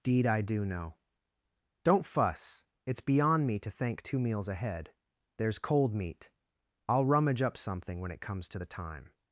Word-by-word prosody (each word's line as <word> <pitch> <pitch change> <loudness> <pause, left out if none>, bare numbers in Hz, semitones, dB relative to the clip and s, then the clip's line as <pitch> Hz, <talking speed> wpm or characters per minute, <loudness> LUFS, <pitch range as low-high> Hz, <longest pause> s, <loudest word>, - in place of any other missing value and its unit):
"'Deed 125 -1 +4
I 110 -2 +3
do 105 0 -1
know. 85 -4 -6 0.9
Don't - - +6
fuss! - - -1 0.2
It's 130 -2 -2
beyond 145 +3 +4
me 110 -5 0
to 110 - -8
thank 120 +2 -4
two 135 - -2
meals 110 -5 -1
ahead. 95 -5 -5 0.4
There's 110 -3 0
cold 135 - +2
meat.... 95 -6 -6 0.6
I'll 130 +3 +4
rummage 145 -2 +4
up 130 - +1
something 90 -3 -5
when 90 -1 -6
it - - -13
comes 95 -5 -7
to 105 - -6
the 90 - -7
time." 80 -7 -11
110 Hz, 175 wpm, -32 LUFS, 95-130 Hz, 0.9 s, Don't